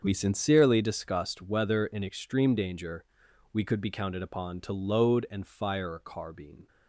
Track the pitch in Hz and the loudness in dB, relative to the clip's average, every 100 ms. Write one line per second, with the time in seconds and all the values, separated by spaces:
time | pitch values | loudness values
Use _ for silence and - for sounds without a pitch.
0 | 98 98 98 101 - 151 139 113 107 - | 0 2 0 0 6 8 8 6 2 -4
1 | - 92 - - 92 107 107 110 107 107 | -4 -4 -4 -8 -4 -2 0 0 -2 -4
2 | 95 - - 131 135 110 95 87 85 82 | -6 -8 -4 2 4 2 -2 -6 -10 -12
3 | _ _ _ _ _ 110 98 107 101 - | _ _ _ _ _ -4 0 0 -2 -4
4 | 98 92 90 95 90 90 - 98 98 107 | -4 -4 -6 -6 -6 -8 -6 -4 0 4
5 | 117 120 113 101 - - 101 98 90 82 | 6 4 0 -10 -12 -6 -4 -2 -4 -10
6 | - 92 82 82 73 80 - _ | -12 -12 -12 -14 -18 -20 -20 _